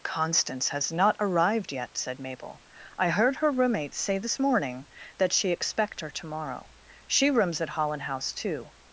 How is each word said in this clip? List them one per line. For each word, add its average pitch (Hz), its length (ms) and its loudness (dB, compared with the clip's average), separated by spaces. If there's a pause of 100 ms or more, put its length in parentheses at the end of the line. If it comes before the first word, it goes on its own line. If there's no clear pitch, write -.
"Constance 160 640 0
has 143 220 -2
not 180 280 4
arrived 196 520 2
yet," 127 240 -6
said 131 240 -6
Mabel. 131 400 -10 (380)
"I 175 140 2
heard 226 240 4
her 302 160 4
roommate 240 420 2
say - 240 0
this 208 220 -4
morning 160 480 0 (320)
that 185 120 4
she - 200 2
expect - 500 -2
her 156 120 -8
to - 140 -10
morrow. 151 440 -8 (360)
She - 240 4
rooms 185 300 4
at 160 80 0
Holland 151 360 -2
House, 139 280 -6
too. 151 400 -6 (220)